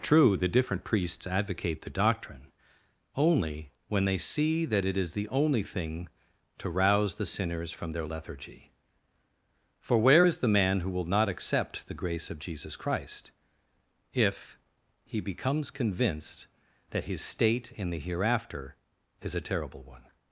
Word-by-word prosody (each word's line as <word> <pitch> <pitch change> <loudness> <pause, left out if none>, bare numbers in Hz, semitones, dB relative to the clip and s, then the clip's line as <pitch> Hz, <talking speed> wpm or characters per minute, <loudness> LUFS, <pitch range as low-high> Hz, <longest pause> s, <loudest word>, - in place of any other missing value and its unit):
True, 150 -10 +6
the 90 0 +1
different 125 +6 +1
priests 90 -5 0
advocate 90 -4 -2
the - - -9
doctrine, - - -1 0.7
only 80 - +1 0.2
when 100 -2 +1
they 95 -1 +2
see 155 - +2
that 100 -9 +1
it 95 0 -1
is 90 -4 -1
the 105 0 -3
only 135 -4 +2
thing 85 -2 -6 0.5
to - - -5
rouse 95 +2 +3
the - - -3
sinners 85 -3 -1
from 85 0 -6
their 80 -1 -4
lethargy; 80 -3 -10 1.1
for 120 - +2
where 135 +10 +8
is 175 -2 +4
the 125 - 0
man 95 -2 +4
who 95 - -3
will 90 -1 -2
not 100 +5 +2
accept 90 - 0
the - - -7
grace 85 -2 -3
of 80 - -7
Jesus 75 -2 -6
Christ, - - -4 0.8
if - - 0 0.5
he 110 - -4
becomes 130 - -2
convinced 105 - -2 0.4
that - - -2
his - - -3
state 115 +2 +2
in 95 -4 -5
the 85 - -3
hereafter 90 +9 -2 0.4
is - - -6
a - - -2
terrible 65 - -5
one! 65 -1 -20
95 Hz, 155 wpm, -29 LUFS, 85-115 Hz, 1.1 s, where